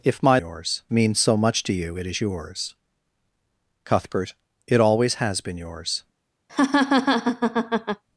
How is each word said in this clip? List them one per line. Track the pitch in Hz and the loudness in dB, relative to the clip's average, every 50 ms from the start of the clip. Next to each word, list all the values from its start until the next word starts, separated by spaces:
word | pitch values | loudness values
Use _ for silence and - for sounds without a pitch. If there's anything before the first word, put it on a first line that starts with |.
| _ | _
If | 139 - - - | 0 0 2 4
my | 139 127 | 4 4
yours | 127 95 82 82 82 82 - - - _ _ | 4 2 -4 -12 -10 -6 -8 -8 -8 _ _
means | 113 113 113 110 107 - | 2 2 2 2 2 2
so | - 120 110 | 2 2 2
much | 107 110 113 110 - - | 4 2 2 0 0 -4
to | - 101 | -2 -4
you | 90 85 82 87 | -4 -4 -6 -8
it | 90 90 | -8 -8
is | 92 87 - | -8 -6 -4
yours, | 113 104 92 87 92 92 95 - - - - _ _ _ _ _ _ _ _ _ _ _ _ _ _ _ _ _ _ _ _ _ _ | -4 -4 -4 -6 -10 -12 -10 -10 -12 -12 -12 _ _ _ _ _ _ _ _ _ _ _ _ _ _ _ _ _ _ _ _ _ _
Cuthbert | - - 92 - - - 98 92 - - _ _ _ _ _ _ | 0 0 0 0 -2 -4 -4 -4 -4 -10 _ _ _ _ _ _
it | - 127 117 | 2 4 6
always | 110 107 110 113 123 123 - | 6 6 4 4 2 0 0
has | - 127 107 95 - | -2 -2 -4 -4 -6
been | - 98 90 | -6 -8 -10
yours." | 87 85 82 85 82 85 - - - _ _ _ _ _ _ _ _ _ _ - - 277 277 - 269 262 277 285 254 247 285 262 233 - 247 240 - 247 220 - 233 220 - 226 214 - - 202 _ _ _ _ | -8 -10 -12 -12 -12 -8 -8 -8 -8 _ _ _ _ _ _ _ _ _ _ 0 0 0 2 2 0 2 4 2 2 2 2 0 0 0 -2 -2 -2 -4 -2 -2 -2 -2 -2 -4 -4 -4 -6 -8 _ _ _ _